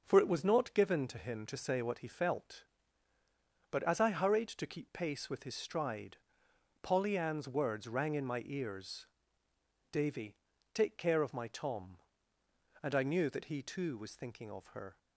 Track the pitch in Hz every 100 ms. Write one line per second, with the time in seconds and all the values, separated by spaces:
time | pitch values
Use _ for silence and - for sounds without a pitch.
0 | - 196 - 170 185 233 240 - 196 170
1 | 131 117 127 113 107 135 - 127 117 120
2 | 120 - 175 117 _ - _ _ _ _
3 | _ _ _ _ _ _ _ 139 156 170
4 | 226 165 190 214 233 - 151 170 - -
5 | 170 143 - 131 - - - 165 143 107
6 | 101 - _ _ _ _ _ _ - 185
7 | 202 196 160 156 135 131 131 107 113 123
8 | 151 147 131 123 - 139 120 98 95 -
9 | - _ _ _ _ _ _ _ _ 147
10 | 147 135 107 - _ _ _ - - -
11 | 170 160 143 127 117 - 147 110 92 90
12 | _ _ _ _ _ _ _ - 147 135
13 | 135 175 147 - - 147 - - 175 113
14 | 104 - 127 - 110 98 - 113 98 -
15 | _